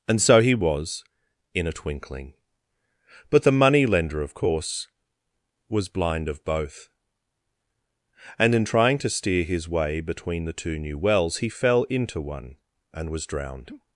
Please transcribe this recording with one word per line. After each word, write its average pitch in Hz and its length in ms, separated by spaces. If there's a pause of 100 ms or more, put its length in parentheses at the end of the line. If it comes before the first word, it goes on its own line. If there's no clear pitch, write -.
And 110 140
so 117 200
he 127 140
was, 80 480 (500)
in 85 140
a 80 60
twinkling, 67 600 (960)
but 147 140
the 143 80
Money 135 340
lender, 82 360
of 73 120
course, - 540 (840)
was 104 200
blind 82 380
of 73 160
both, 78 460 (1500)
and 117 160
in 110 100
trying 120 340
to 127 100
steer 90 340
his 82 260
way 80 320
between 85 440
the 82 120
two 80 220
new 76 180
wells 90 400
he 117 120
fell 123 340
into 123 360
one, 69 360 (380)
and 80 160
was 78 160
drowned. 67 460 (240)